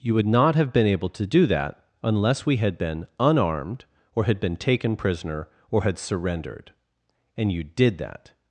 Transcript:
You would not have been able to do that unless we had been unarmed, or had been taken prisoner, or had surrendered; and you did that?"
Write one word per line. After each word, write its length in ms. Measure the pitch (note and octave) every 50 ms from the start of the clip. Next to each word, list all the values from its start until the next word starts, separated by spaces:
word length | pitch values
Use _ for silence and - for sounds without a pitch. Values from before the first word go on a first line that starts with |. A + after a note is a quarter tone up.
You 140 | - A#2 A2
would 120 | A2 G#2
not 280 | G#2+ A2 A#2+ C3+ D#3+ D3
have 180 | D#3 D#3 B2+ -
been 140 | B2 A2
able 220 | G#2 G2 E2+ F#2+ F2+
to 180 | - - G#2+
do 180 | F#2+ - F3 F3+
that 380 | A2+ F2+ C#2+ C#2+ D2 - _ _ _ _ _ -
unless 420 | A2+ G#2+ G#2 G2+ A2+ C3+ - -
we 120 | D3+ C#3
had 200 | A2 A2+ G#2 E2+
been 280 | - F2 D#2+ D#2+ D#2+ E2 - _ -
unarmed, 680 | A#2+ D3 D#3+ D3 G2+ E2 D#2+ D2+ C2+ E2+ A#2+ - - _ _ _ _ _ _
or 100 | A#2 G#2+
had 140 | A#2 G#2+ G2
been 180 | - F2+ E2+
taken 380 | - - C#3 B2+ B2 - A#2 A2
prisoner, 520 | - - G2+ F2+ E2 - E2 D#2 D2+ D#2 _ _ _ _ _
or 140 | - G#2+ F#2
had 160 | G#2 F2 -
surrendered; 720 | - - G#2+ F2 F2 F2+ F2 E2 D#2 C2 G#1 - - - _ _ _ _ _ _ _ _ _ _ _ _ _
and 140 | - A2 G#2
you 120 | F2+ E2+ D#2+
did 360 | D2+ _ - B2+ B2 F#2+ D#2
that?" 320 | C#2+ G1+ G1+ - _ - _ _ _ _